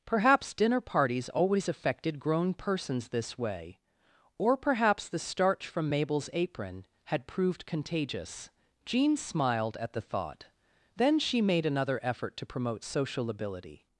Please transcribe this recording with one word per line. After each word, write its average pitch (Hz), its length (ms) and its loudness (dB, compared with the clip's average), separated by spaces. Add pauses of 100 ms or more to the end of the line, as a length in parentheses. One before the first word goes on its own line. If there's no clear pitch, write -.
Perhaps 240 480 4
dinner 233 280 4
parties 127 480 2
always 190 400 2
affected 151 500 -2
grown 160 340 2
persons 147 560 -4
this - 280 -4
way, 95 420 -6 (580)
or 240 200 2
perhaps 226 500 2
the 170 120 -4
starch - 480 0
from 156 240 -2
Mabel's 147 440 0
apron 101 520 -4 (200)
had 143 220 -4
proved 185 380 -2
contagious; 147 840 -6 (360)
Jean 285 320 4
smiled 117 600 0
at 117 160 -6
the 110 80 -2
thought. 85 440 -6 (500)
Then 294 240 4
she 247 220 0
made 175 240 2
another 135 380 0
effort 120 340 -4
to - 80 -8
promote 120 400 -4
sociability. 104 1040 -4 (140)